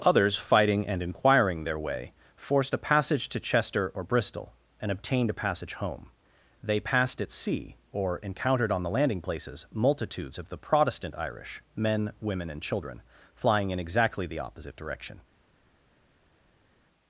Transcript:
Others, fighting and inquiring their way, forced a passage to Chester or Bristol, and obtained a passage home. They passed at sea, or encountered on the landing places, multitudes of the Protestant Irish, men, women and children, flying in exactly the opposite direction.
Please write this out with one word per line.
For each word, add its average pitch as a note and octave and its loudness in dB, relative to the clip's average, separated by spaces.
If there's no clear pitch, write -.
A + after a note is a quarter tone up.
Others, G2+ 6
fighting G#2 4
and F#2 0
inquiring F#2 4
their D#2 -2
way, C#2 -6
forced - 0
a C#3+ -2
passage D3 2
to - -4
Chester A2 0
or F#2 -6
Bristol, - 0
and G#2 -2
obtained A#2+ 0
a A2 -2
passage F#2 -4
home. - -6
They G#2+ 2
passed B2+ 0
at G2+ -4
sea, F2+ -4
or F#2+ -2
encountered A2+ 0
on F2+ 0
the F2 -2
landing A2+ 0
places, D#2 -6
multitudes A#2 -2
of E2+ -10
the F2 -10
Protestant D3 0
Irish, B1+ -10
men, G#2+ 0
women F#2 -4
and D2+ -8
children, C#2 -6
flying G#2 2
in F#2 -2
exactly F#2 0
the D#2+ -8
opposite C#2 -10
direction. C#2 -10